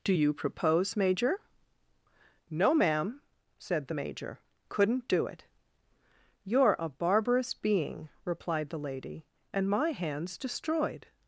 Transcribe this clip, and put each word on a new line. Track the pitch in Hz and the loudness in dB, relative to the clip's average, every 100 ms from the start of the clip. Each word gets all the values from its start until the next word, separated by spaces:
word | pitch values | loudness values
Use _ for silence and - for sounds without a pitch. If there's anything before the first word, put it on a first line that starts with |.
Do | - | 2
you | 175 147 | 4 2
propose, | 147 143 - 165 160 196 | 2 -4 0 2 2 0
Major?" | 214 190 185 240 392 _ _ _ _ _ _ _ _ _ _ _ | 0 0 2 0 -2 _ _ _ _ _ _ _ _ _ _ _
"No, | 156 208 | 2 4
Ma'am," | 320 175 156 175 277 _ _ _ _ | 4 4 2 -2 -6 _ _ _ _
said | - 165 143 | -4 -2 -2
the | |
Major. | 151 147 - 135 120 _ _ _ | -4 -4 -6 -10 -10 _ _ _
"Couldn't | - 202 254 - | 0 2 0 0
do | 175 127 | 0 0
it." | - _ _ _ _ _ _ _ _ _ _ | -8 _ _ _ _ _ _ _ _ _ _
"You're | 190 247 247 - | -2 4 4 4
a | 165 | -4
barbarous | - 170 208 214 247 247 | -2 2 2 2 0 -2
being," | - 214 202 135 127 156 _ - | -4 0 2 0 -6 -12 _ -6
replied | 165 - 156 151 | -4 -2 -2 -2
the | 156 | -6
lady, | 143 135 147 156 - _ _ | -6 -6 -8 -12 -14 _ _
"and | 196 190 | -2 0
my | 208 330 | 2 0
hand's | 214 165 147 180 - | -2 -4 -4 -6 -6
destroyed. | 262 - - 320 180 135 - _ | -8 -6 -2 0 -2 -4 -16 _